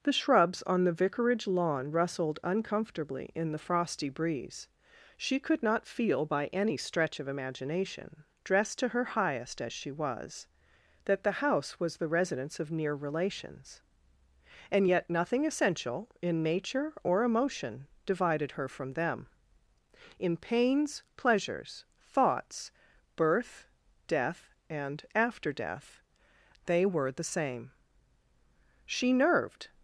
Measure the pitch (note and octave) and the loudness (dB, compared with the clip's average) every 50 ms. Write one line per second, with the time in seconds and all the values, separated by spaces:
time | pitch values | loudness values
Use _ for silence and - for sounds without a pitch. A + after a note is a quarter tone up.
0 | _ C#4+ C4+ - - - C4+ G#3 E3+ F3+ F3+ - - - F#3 F3+ F3+ F3+ E3+ - | _ 2 0 2 4 6 8 8 8 6 2 -6 -2 0 2 4 4 2 2 2
1 | F3+ F#3+ - - A#3 A#3+ B3 A3+ - G#3+ F#3 F3+ F3 E3 C#3+ C3 C3 D3 D3+ E3 | 0 0 2 0 2 2 2 0 0 0 2 2 2 2 0 -2 -4 -2 2 2
2 | F3 E3+ - - E3+ D#3 D#3 - - F3 F#3 A3 A3 - G#3 G#3+ A3 - _ - | 2 2 0 -2 -2 -2 -2 -2 -2 0 0 0 0 0 -2 -2 -2 -2 _ -8
3 | D3+ C#3+ C3+ C3 - - _ E3 E3 D#3+ D3+ D3+ - - F3+ F3 F3 E3 - - | -6 -4 -6 -8 -8 -6 _ -4 -2 -2 -2 -4 -2 0 2 2 2 0 -4 -6
4 | D3+ C#3 C3+ - D#3+ E3+ D#3+ B2 - - - - - _ _ _ _ _ - - | -6 -6 -2 -2 -2 -2 -2 -2 -6 -8 -12 -16 -16 _ _ _ _ _ -20 -20
5 | - - - - - - C4 C4+ - - D#4+ - - G#3+ A3 - - - - - | -20 -20 -14 -8 -4 -2 -2 -2 2 0 0 2 2 0 0 0 -2 -6 -4 0
6 | A#3 G#3 C#3 B2 D#3 D#3 D3+ C#3+ D3 - - F#3 G3+ G#3+ D#3 B2 - - - F3 | 2 2 2 2 2 0 0 0 0 -2 0 0 0 0 0 -2 -6 -2 0 2
7 | D#3+ D3+ - - C#3 C#3 C#3 C#3+ C3 C3 C3 - C3 C#3 D#3+ F#3 F#3+ F#3 - - | 2 2 0 -6 -6 -6 -4 -4 -6 -6 -6 -6 -6 -2 -2 -2 -2 -4 -6 -12
8 | - - - - - _ _ _ _ - F#3 G3 G#3+ - - - C4 A#3+ - B3 | -14 -14 -18 -20 -20 _ _ _ _ 2 4 4 4 2 -2 -2 -2 0 0 0
9 | B3 - - A3+ G3 E3 C#3 A#2 B2 - - - C3 A#2 - - - D3 C3+ D#3 | -2 0 0 2 2 2 0 -2 -4 -8 -8 -6 -6 -6 -6 -8 -8 -8 -6 -2
10 | D#3 C#3 A#2+ - C2 - - - - _ _ _ _ _ _ _ _ _ _ _ | -2 -2 -2 -4 -8 -10 -12 -14 -16 _ _ _ _ _ _ _ _ _ _ _
11 | _ - G3 F#3+ - G#3 F#3 - - D4 A#3 D3 C#3 - - - F3 E3 - - | _ 2 2 2 2 -2 0 2 2 2 2 2 2 -2 -4 -4 -4 -4 -2 -4
12 | E3+ D3+ D#3+ E3+ F#3 F3 D#3 B2 C3 D#3 - - D#3+ D3 E3 D#3+ D#3 D3 D3 C#3 | -2 0 2 2 2 2 0 -4 -4 -6 -4 -6 -4 -2 -2 -2 0 0 -2 -2
13 | D3 C#3+ D3 D#3+ F3+ G3+ - - - - C#2+ - C3+ - - - _ _ _ _ | -4 -4 -2 0 0 -2 -2 -6 -12 -14 -16 -16 -18 -20 -20 -20 _ _ _ _
14 | _ _ _ _ _ _ _ _ _ - - - - - - G3+ G3 F#3 F3+ E3+ | _ _ _ _ _ _ _ _ _ -20 -20 -20 -6 0 4 4 6 6 4 4
15 | - - E3+ E3+ F3 - A#3 C4 D4+ D#4 - - D4+ G#3 E3 - - B2 A#2+ D#3 | 2 0 0 0 2 2 0 0 0 0 0 2 2 2 2 0 -4 -4 -6 -6
16 | A3+ _ _ _ - F3 E3+ D#3+ D#3+ D#3+ E3 F#3+ F#3+ - - C4 D4 D#4 - - | -8 _ _ _ -2 0 0 2 2 2 0 0 -2 -2 -4 -4 -4 -4 -8 -4
17 | - E3 F3+ G3 A#3+ A#3+ A3+ A3+ C4+ C#4+ - - - A#2+ G#2+ B2+ C#3 _ - - | 0 2 2 2 2 2 2 2 0 0 -2 -6 -8 -8 -8 -10 -14 _ -20 -12
18 | _ - F#3+ E3+ F#3 E3+ D#3 D3+ D3+ C3 - - C3+ C3 - - C#3 C3 C3 E3 | _ -4 -2 0 2 2 2 2 0 -4 -4 -6 -6 -6 -6 -8 -10 -6 -4 -2
19 | E3+ D#3+ B2+ - B2 - _ _ _ _ _ _ _ _ _ _ _ _ _ - | -2 -2 -2 -4 -8 -16 _ _ _ _ _ _ _ _ _ _ _ _ _ -20
20 | - - - - - F3 E3+ E3 - - A#3 A#3 A#3+ B3+ C4+ C#4+ D4+ C#4+ - - | -20 -20 -10 -4 -2 -2 -2 -2 -4 -2 2 2 4 4 4 2 2 0 -4 -12
21 | - _ _ - - B3 A3+ G3+ - - G2 C2+ - - - - - _ _ _ | -16 _ _ 0 2 4 4 4 2 -4 -8 -8 -10 -12 -16 -18 -18 _ _ _
22 | _ _ - C4+ C4 F#3 B2+ A#2+ - _ - - - - _ _ _ _ _ _ | _ _ 2 4 4 4 4 0 -4 _ -14 -12 -12 -14 _ _ _ _ _ _
23 | _ _ _ - D#3+ D#3 E3+ A#3 A#3+ - - - - _ _ _ _ _ _ _ | _ _ _ 2 2 4 4 2 0 -4 -16 -20 -20 _ _ _ _ _ _ _
24 | _ - E3+ C#3+ A#2+ C#3 F3 - - _ _ _ _ _ D#3+ D3 C#3+ C#3 C#3+ D#3 | _ -2 0 0 0 0 -2 -6 -16 _ _ _ _ _ -8 -6 -6 -6 -8 -10
25 | - - - G#3+ A3+ B3 - - - E3 C3+ - G#2+ D#2 F2 C#3+ - - - - | -12 -2 2 2 2 2 -2 -4 -6 -6 -4 -4 -6 -6 -6 -8 -12 -20 -20 -20
26 | _ _ _ _ _ _ _ _ _ _ _ _ _ - F3 F3 F#3 G3+ F3+ D#3+ | _ _ _ _ _ _ _ _ _ _ _ _ _ 0 2 4 4 2 2 0
27 | C3+ C3 C3 - E3 - - F3+ D#3 C3+ B2 A#2+ A#2 C3 _ _ _ _ _ _ | -2 -2 -4 -4 -8 -4 -2 -2 -2 -2 -4 -6 -10 -14 _ _ _ _ _ _
28 | _ _ _ _ _ _ _ _ _ _ _ _ _ _ _ _ _ - - - | _ _ _ _ _ _ _ _ _ _ _ _ _ _ _ _ _ -8 -4 0
29 | B3+ B3 B3+ B3+ C4+ F4 E4 E3 A2+ - - _ - - _ _ | 2 2 4 4 4 4 4 2 0 -2 -10 _ -20 -20 _ _